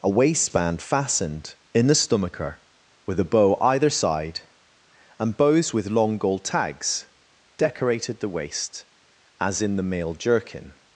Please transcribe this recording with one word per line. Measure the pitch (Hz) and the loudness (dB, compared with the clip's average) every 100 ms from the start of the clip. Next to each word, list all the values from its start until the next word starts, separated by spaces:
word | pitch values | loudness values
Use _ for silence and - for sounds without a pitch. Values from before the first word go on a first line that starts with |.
A | 95 | 2
waistband | 101 139 165 - 95 85 85 | 4 2 2 0 0 0 -2
fastened | - 139 135 - 85 78 - - _ | -2 -2 0 -4 -4 -6 -12 -20 _
in | 117 | 2
the | 127 | 4
stomacher | 151 - 110 87 - 76 - _ _ _ _ | 2 2 0 0 -6 -10 -10 _ _ _ _
with | - 90 | -4 -2
a | |
bow | 85 113 98 101 | 2 6 6 4
either | 123 135 147 | 2 4 2
side | - 92 80 80 82 - _ _ _ _ _ _ _ | 2 0 -2 -4 -10 -16 _ _ _ _ _ _ _
and | 113 101 | -4 2
bows | 143 160 160 | 4 4 2
with | 113 101 | -4 0
long | 110 110 107 | 0 2 0
gold | 98 95 | 0 -2
tags | - 170 90 71 - - - _ _ _ _ - | -2 -4 -4 -6 -6 -6 -10 _ _ _ _ -2
decorated | 123 - 127 117 - 110 | -2 0 -2 -2 -4 -6
the | 104 | -6
waist | 85 73 - - - - _ _ _ _ _ | -6 -6 -8 -10 -12 -20 _ _ _ _ _
as | 95 92 | -4 -2
in | 104 | -2
the | 98 | -2
male | 92 92 82 | -2 -4 -4
jerkin. | 80 117 117 - 73 78 - _ | -4 2 2 0 -16 -18 -20 _